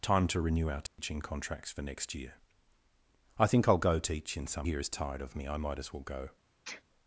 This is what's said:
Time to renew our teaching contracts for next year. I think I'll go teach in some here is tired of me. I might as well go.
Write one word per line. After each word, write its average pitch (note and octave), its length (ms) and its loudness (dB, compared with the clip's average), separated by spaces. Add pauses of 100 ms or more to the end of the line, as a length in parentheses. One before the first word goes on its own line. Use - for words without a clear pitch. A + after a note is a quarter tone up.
Time F#2+ 280 4
to F2 120 0
renew D#2+ 300 2
our C#2+ 100 -4
teaching - 400 -8
contracts - 520 -8
for D2+ 100 -8
next - 320 -8
year. C2+ 220 -10 (1000)
I A2 80 8
think A#2+ 220 6
I'll G2 100 8
go E2 220 4
teach - 380 -4
in C#2 80 -4
some C#2+ 200 -4
here D2+ 160 0
is C#2+ 100 -4
tired C2+ 320 -6
of C2+ 140 -10
me. C#2+ 120 -6
I D2 120 -4
might D2 200 -4
as - 140 -10
well C#2+ 100 -10
go. C2+ 280 -8 (760)